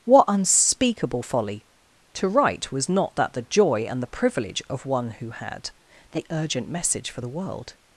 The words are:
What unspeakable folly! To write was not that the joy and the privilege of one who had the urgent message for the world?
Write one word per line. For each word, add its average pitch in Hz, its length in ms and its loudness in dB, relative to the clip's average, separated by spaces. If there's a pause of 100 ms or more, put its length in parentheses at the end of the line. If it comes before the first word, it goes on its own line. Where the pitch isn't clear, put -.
What 262 220 10
unspeakable 196 960 2
folly! 107 440 -4 (500)
To 190 140 0
write 208 420 2
was 135 180 -2
not 180 260 0
that - 180 0
the 127 100 -4
joy 127 460 2
and 123 120 -4
the 123 60 -6
privilege 123 640 -4
of 139 160 -8
one 127 340 -2
who 113 120 -10
had - 400 -12 (400)
the 320 200 -6
urgent 156 380 -4
message 160 420 -4
for - 100 -12
the 120 80 -8
world? 151 460 -10 (220)